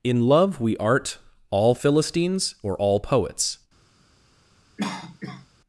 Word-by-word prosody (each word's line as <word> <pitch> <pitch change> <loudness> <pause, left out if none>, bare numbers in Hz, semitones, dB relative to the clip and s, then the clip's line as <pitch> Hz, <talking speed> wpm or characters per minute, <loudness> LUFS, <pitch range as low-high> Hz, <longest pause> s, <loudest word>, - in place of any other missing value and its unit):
In 120 -1 +1
love 170 +6 +4
we 115 -2 -1
art - - 0 0.3
all 110 +5 +3
philistines 170 +8 0
or 95 -3 -4
all 100 +1 +1
poets. 100 - -2
125 Hz, 95 wpm, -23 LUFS, 110-170 Hz, 0.3 s, love